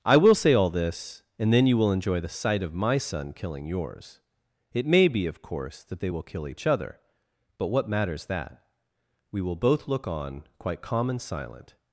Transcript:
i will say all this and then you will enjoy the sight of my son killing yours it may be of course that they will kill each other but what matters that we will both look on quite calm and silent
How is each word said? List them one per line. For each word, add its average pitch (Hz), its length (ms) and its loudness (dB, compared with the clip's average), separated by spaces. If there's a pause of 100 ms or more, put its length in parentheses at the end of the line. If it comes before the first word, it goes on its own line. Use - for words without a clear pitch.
i 123 140 6
will 202 160 8
say 156 220 6
all 92 160 4
this 85 500 -4 (160)
and 110 160 2
then 127 140 6
you 123 100 4
will 110 140 4
enjoy 92 300 0
the 85 80 -8
sight 104 340 -2
of 80 100 -6
my 110 240 0
son 71 360 -6
killing 73 340 -8
yours 80 520 -8 (540)
it 127 140 -4
may 180 200 4
be 107 200 0
of - 160 -8
course 69 400 -10
that - 160 -12
they 95 100 -4
will 85 160 -4
kill 76 240 -10
each - 200 -8
other 107 340 -2 (560)
but 92 100 -4
what 113 220 -2
matters 101 380 -4
that 80 380 -8 (680)
we 104 80 -4
will 90 160 -4
both 131 320 0
look 135 180 -4
on 71 380 -6 (120)
quite 87 240 -6
calm 120 300 -4
and 123 100 -6
silent 65 540 -12 (180)